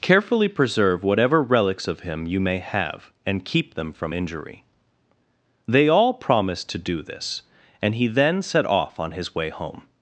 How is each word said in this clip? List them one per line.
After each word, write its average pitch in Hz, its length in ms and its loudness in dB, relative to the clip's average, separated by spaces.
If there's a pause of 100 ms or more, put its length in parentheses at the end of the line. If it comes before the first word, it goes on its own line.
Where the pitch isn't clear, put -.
Carefully 208 460 4
preserve 107 560 2
whatever 120 400 4
relics 110 440 0
of 85 120 -6
him 80 260 -6
you 90 140 -2
may 92 180 0
have, 87 540 -6 (140)
and 98 200 -2
keep - 300 -2
them 80 180 -6
from 82 220 -6
injury." 82 520 -8 (1000)
They 139 220 4
all 220 260 4
promised 98 560 0
to - 80 -6
do 85 240 -4
this, - 400 -10 (400)
and 107 140 0
he 120 100 0
then 143 360 2
set 156 220 0
off 90 360 0
on 82 120 -4
his 85 220 -8
way 80 160 -4
home. - 380 -12 (140)